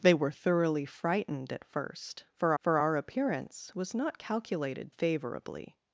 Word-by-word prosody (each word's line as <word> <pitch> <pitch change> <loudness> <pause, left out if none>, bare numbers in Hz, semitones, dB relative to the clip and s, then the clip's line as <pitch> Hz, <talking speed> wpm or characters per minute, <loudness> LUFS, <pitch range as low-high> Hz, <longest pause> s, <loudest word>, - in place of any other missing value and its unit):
They 180 -1 +10
were 145 -3 +1
thoroughly 160 -3 +2
frightened 150 -4 -1
at - - -7
first, - - -7
for 165 -2 +4
for 165 -1 +4
our 155 +1 +4
appearance 260 - -2
was 185 +4 -4
not 280 +7 -1
calculated 190 - -3
favorably. 155 -8 -3
165 Hz, 140 wpm, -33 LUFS, 150-185 Hz, -, They